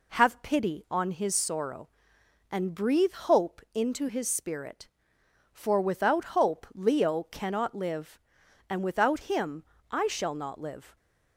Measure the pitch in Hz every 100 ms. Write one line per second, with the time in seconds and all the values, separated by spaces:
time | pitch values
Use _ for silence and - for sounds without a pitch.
0 | _ - 233 - - 294 208 151 - 180
1 | 185 165 202 190 - 160 143 123 - _
2 | _ _ _ _ _ 196 185 170 214 294
3 | 370 - - 294 170 - - 220 233 254
4 | 285 233 240 - - 151 135 - - _
5 | _ _ _ _ _ - 220 208 190 180
6 | 202 320 - 370 208 160 - 196 196 294
7 | 170 156 - - 196 202 233 208 180 160
8 | 156 - _ _ _ _ _ 190 185 175
9 | 226 311 - 359 170 147 - _ _ 285
10 | 415 - 170 147 143 - 151 131 - _
11 | _ _ _